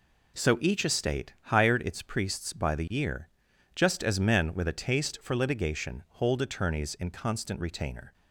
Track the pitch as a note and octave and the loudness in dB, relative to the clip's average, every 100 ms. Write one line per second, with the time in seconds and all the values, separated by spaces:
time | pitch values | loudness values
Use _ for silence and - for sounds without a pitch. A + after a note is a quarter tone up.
0 | _ _ _ - C3 A2+ E3+ G3+ D#3+ - | _ _ _ 0 4 4 2 0 0 0
1 | D#2+ C#2 - - - A2 A2+ A#2+ - - | 0 -4 -6 -18 2 4 6 4 -2 -8
2 | - - F#2+ - - - F2 D2+ E2 B2 | -6 -2 -2 -4 -8 -2 0 0 -2 -2
3 | B2 C2 - _ _ _ _ - F#3 - | -2 -4 -12 _ _ _ _ 2 2 2
4 | - F#2+ G2+ A2 D#2+ F2 E2 D#2 - C3 | 0 2 4 4 4 0 -2 -2 -2 0
5 | D3+ - - B2 C3 B2+ E2 D2+ - B1+ | -2 -8 -4 -2 0 0 -2 -2 -6 -10
6 | - - A#2+ B2+ B2 - F2+ D#2 D2 - | -14 -2 0 2 -2 0 0 0 -4 -4
7 | F2 - A#2 A2 - F2+ E2+ - D2 B1 | -6 -4 -4 -4 -6 -4 -4 -4 -6 -6
8 | A#1+ _ _ | -14 _ _